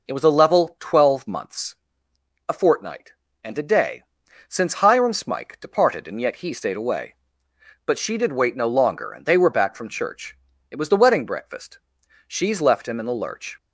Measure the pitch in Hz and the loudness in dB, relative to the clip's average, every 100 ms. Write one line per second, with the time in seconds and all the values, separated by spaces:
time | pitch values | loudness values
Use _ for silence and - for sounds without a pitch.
0 | - 135 160 147 156 175 165 _ - 160 | -8 2 4 6 6 6 2 _ 0 4
1 | 147 135 110 92 - - - _ _ _ | 6 4 -4 -10 -10 -14 -14 _ _ _
2 | _ _ _ _ - - 180 - 92 71 | _ _ _ _ -8 0 2 2 -2 -14
3 | - _ _ _ 113 110 151 208 82 62 | -18 _ _ _ -10 -10 0 0 0 -6
4 | _ _ _ _ _ - 175 - 202 247 | _ _ _ _ _ -4 -4 2 4 4
5 | 247 220 - 90 - - - - 156 85 | 0 -4 -6 -8 -8 -18 -10 0 0 0
6 | 76 107 120 - 175 127 107 95 117 87 | -10 -6 -6 -6 -10 -6 -6 -4 -6 -6
7 | 57 _ _ _ _ _ - _ - 139 | -8 _ _ _ _ _ -20 _ -6 -4
8 | - 220 226 131 123 127 117 127 120 82 | -4 -4 -2 0 -2 0 -2 2 0 -2
9 | 53 57 98 180 175 117 98 - 113 - | -14 -10 0 4 4 2 -2 -4 -14 -8
10 | 113 - - - _ _ _ 135 151 202 | -8 -10 -18 -20 _ _ _ -10 -2 4
11 | 247 208 101 80 _ - - - _ _ | 4 4 -2 -10 _ -16 -16 -20 _ _
12 | _ _ _ - 190 202 147 110 - 117 | _ _ _ -4 -4 2 2 2 -2 -8
13 | 113 120 90 - - - _ | -6 -6 -6 -10 -16 -18 _